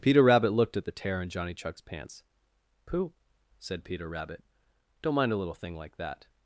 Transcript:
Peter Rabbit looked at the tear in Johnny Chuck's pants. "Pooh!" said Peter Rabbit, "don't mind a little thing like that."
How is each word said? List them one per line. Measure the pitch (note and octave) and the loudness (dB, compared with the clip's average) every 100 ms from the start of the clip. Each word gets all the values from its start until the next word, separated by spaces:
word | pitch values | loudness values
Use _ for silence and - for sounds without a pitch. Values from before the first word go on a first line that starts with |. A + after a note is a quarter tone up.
Peter | C#3 C#3 | 6 8
Rabbit | B2+ A#2+ G#2+ | 8 8 6
looked | A2 A2+ | 2 2
at | G2+ | 0
the | - | -6
tear | - G2 F#2+ | -6 -4 -4
in | F2+ | -4
Johnny | F2+ F2 | -6 -6
Chuck's | E2+ E2 - | -6 -10 -10
pants. | - D#2+ - - _ _ _ _ _ _ - | -14 -14 -12 -18 _ _ _ _ _ _ -6
"Pooh!" | F3 F#3 _ _ _ _ _ | -6 -6 _ _ _ _ _
said | - F2+ | -10 -10
Peter | - F2 E2 | -8 -10 -8
Rabbit, | E2 D#2+ E2+ _ _ _ _ _ _ | -8 -8 -12 _ _ _ _ _ _
"don't | D#3+ | -2
mind | C#3+ B2+ | 0 0
a | G#2 | 0
little | F2+ | -4
thing | D#2+ F2 | -8 -10
like | E2 D#2 - | -10 -14 -10
that." | E2 - - _ | -10 -10 -18 _